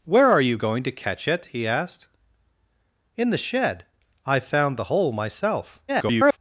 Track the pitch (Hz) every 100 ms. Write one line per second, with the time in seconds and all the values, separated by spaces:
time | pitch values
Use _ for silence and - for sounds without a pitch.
0 | - 214 269 180 127 113 110 113 131 -
1 | 104 95 - 175 - 123 113 123 175 -
2 | _ _ _ _ _ _ _ _ _ _
3 | _ - 240 190 - 254 208 90 - _
4 | _ _ 135 135 - 147 143 123 107 170
5 | 170 107 107 - 208 165 - - - 269
6 | 208 160 285 -